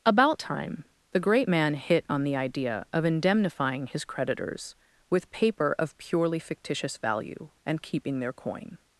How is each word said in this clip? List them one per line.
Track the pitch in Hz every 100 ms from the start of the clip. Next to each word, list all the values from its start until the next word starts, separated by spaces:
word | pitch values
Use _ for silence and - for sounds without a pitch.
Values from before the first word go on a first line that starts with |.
About | - 214 285 311
time, | - 143 143 - - _ _
the | 190
great | 180 233 254
man | 165 151
hit | 147 - 165 -
on | 143
the | 143
idea | 139 131 139 127 107 -
of | 165
indemnifying | 165 160 180 214 190 - 131 131 131
his | 151
creditors | - - 131 - - - - - _ _ _
with | 180 -
paper | - 220 - 147 -
of | 156 -
purely | - 170 165 165
fictitious | - 156 - 147 143 -
value | 113 107 - - 156 _
and | - 160
keeping | - 151 - 135
their | 123
coin. | - 113 98 - - _